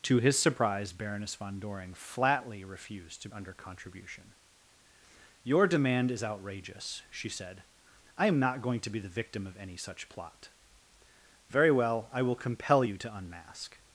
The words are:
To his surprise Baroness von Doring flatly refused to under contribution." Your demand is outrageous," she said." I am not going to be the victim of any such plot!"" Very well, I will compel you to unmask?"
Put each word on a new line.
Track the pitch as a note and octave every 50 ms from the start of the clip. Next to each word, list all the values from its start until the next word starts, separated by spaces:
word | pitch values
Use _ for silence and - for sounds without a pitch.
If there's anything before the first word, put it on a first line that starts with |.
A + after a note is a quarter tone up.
| -
To | - C3
his | A#2+ A2+ C#3 C#3
surprise | - - E3 B2 - B2 G#2 G2 G2+ G#2 G2 F2
Baroness | - A2 G#2 G#2 G#2 G#2 G2+ -
von | - G#2 G2 G2 F#2+
Doring | G2+ G#2 G2 F#2+ F#2 F#2 F2+
flatly | - - - - B2 B2+ C3 C#3+ C3 G2+ B2 G#2+ G2 F#2+
refused | F#2+ G2 - - - G#2+ G2 E2+ E2 - -
to | - G#2 G2+
under | G#2 F#2+ F#2 F#2
contribution." | - - F#2 F#2 - - F#2 F2 F#2+ G2 - - - - - - _ _ _ _ _ _ _ _ _ _ _ _ - - - - - - - - _ _
Your | B2 C#3 F3 G3+
demand | F3+ E3+ D3+ C#3 B2+ B2 B2+ B2 B2+
is | B2 G#2+ A#2
outrageous," | G#2+ G#2+ G2 G2 G2+ G2 G2 F#2 - F#2 F#2+ - - - - - -
she | - - - G#2+
said." | - - G2 F2+ F#2 F#2+ - - _ _ _ - - - _ - -
I | - F#3+
am | G#3+ F3 C#3
not | C3 B2+ B2+ C3+
going | A2+ B2+ A#2+ A2+
to | - A#2
be | G#2 A2
the | G2
victim | F#2+ E2+ A#2 A2 - - G#2+ G2
of | F#2 F2+
any | G2+ G2 F#2 F2
such | E2+ - - F2+ - - -
plot!"" | - G#2+ F2 E2 - - - - _ _ _ _ - - _ _ _ _ - - - - - - - _ _ _
Very | - C3+ D#3 D#3+
well, | C#3+ B2+ A#2 A#2 A2+ A2+ A2 -
I | - B2+
will | C3 B2 A#2+
compel | - - B2 A#2+ - - - D3 C#3
you | B2+ A2 G2
to | F#2 - A2+ G#2+
unmask?" | G2+ F#2 F2 E2+ E2+ E2 D#2 - - - - - - - -